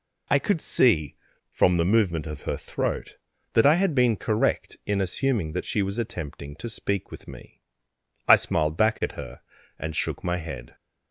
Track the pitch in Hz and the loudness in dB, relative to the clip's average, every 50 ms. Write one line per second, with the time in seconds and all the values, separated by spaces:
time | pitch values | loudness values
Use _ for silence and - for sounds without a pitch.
0 | _ _ _ _ _ _ 143 143 - - 196 156 - - - - 143 123 92 76 | _ _ _ _ _ _ -2 0 2 0 0 0 0 -2 2 4 6 6 4 2
1 | 76 71 _ _ _ _ _ _ _ _ _ - 101 92 90 85 85 92 107 113 | -2 -8 _ _ _ _ _ _ _ _ _ 2 4 4 4 4 2 4 4 2
2 | 104 87 85 80 76 76 76 - - - 73 71 - - - - 143 117 80 69 | 2 2 -2 -4 -4 -4 -6 -4 -4 -4 -4 -4 -8 -10 -4 -2 -2 -2 -2 -4
3 | - - - _ _ _ _ _ _ _ _ 113 113 143 160 175 196 180 147 131 | -8 -12 -20 _ _ _ _ _ _ _ _ 2 4 4 4 2 0 0 2 2
4 | 123 120 110 - - - 107 110 135 113 - - - _ - _ _ - 101 98 | 2 2 2 -2 -2 -2 0 2 2 0 0 -4 -12 _ -20 _ _ -2 0 0
5 | 95 87 - - - 135 131 107 82 78 78 90 - - - 107 98 98 101 117 | 0 -2 -2 -2 0 0 0 0 -2 -2 -4 -4 -4 -2 -2 -2 -2 -2 -2 -4
6 | 113 - - - 78 71 - - 73 71 71 - - 117 - - _ - 101 95 | -4 -4 -4 -6 -6 -6 -8 -10 -10 -10 -8 -8 -8 -8 -8 -4 _ -2 -2 -2
7 | _ - - - - - 67 57 - - _ _ _ _ _ _ _ _ _ _ | _ -10 -14 -12 -10 -12 -12 -12 -12 -16 _ _ _ _ _ _ _ _ _ _
8 | _ _ _ _ _ - 113 107 - - 98 85 78 78 80 87 107 110 - - | _ _ _ _ _ 4 4 4 4 0 2 2 2 2 2 2 0 0 2 -2
9 | - - - - 69 60 64 - _ _ _ _ _ _ _ _ - 80 78 - | -6 -4 -4 -8 -8 -8 -10 -14 _ _ _ _ _ _ _ _ -6 -4 -4 -2
10 | - 80 73 - - 90 87 85 80 82 69 60 60 - - _ _ _ _ _ | -4 -4 -6 -4 -2 -2 -2 -2 -4 -6 -8 -8 -10 -16 -20 _ _ _ _ _
11 | _ _ | _ _